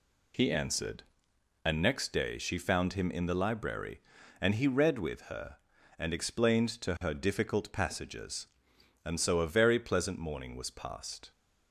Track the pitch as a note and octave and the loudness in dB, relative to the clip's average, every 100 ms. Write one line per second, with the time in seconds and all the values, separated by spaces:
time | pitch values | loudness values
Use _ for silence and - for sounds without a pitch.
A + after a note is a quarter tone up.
0 | _ _ _ - B2+ D3+ A#2+ - - - | _ _ _ 0 2 2 -2 -4 -4 -8
1 | - _ _ _ _ _ E2 D#2+ G2 C#3 | -18 _ _ _ _ _ 0 2 2 2
2 | - D#2+ B1 A#1+ - F2+ - F2+ F2+ F#2+ | -2 -2 -2 -4 -4 -4 2 2 2 0
3 | F2+ - F2 F2+ G2+ A2+ C2+ G#1+ G1+ - | -2 -2 0 0 0 -2 -6 -6 -8 -12
4 | _ - - - F#2 G#2+ C#3 B2+ D#3 C3 | _ -20 -20 -2 -2 2 2 4 4 2
5 | D#2 A#1+ - G#1 - - _ _ - - | -4 -6 -8 -10 -10 -16 _ _ -20 -6
6 | E2 E2 - - A#2 A2+ A#2 - - E2+ | -2 -2 -2 2 4 6 2 -2 -4 -2
7 | E2+ D2 F#2 F#2+ G#2+ G#2+ - - D#2+ - | -2 0 0 0 0 0 -2 -2 -2 -2
8 | A#2+ - G#1 - - _ _ _ _ _ | -10 -10 -10 -10 -12 _ _ _ _ _
9 | E2 E2 - F2 E2 G2+ A#2 A#2+ - F#2 | -6 -2 2 4 4 6 6 6 2 0
10 | F#2+ F2+ D#2+ C#2+ C2 B1 - - B1 - | 0 -4 -6 -6 -8 -10 -10 -10 -10 -10
11 | - - - _ _ _ _ | -12 -14 -16 _ _ _ _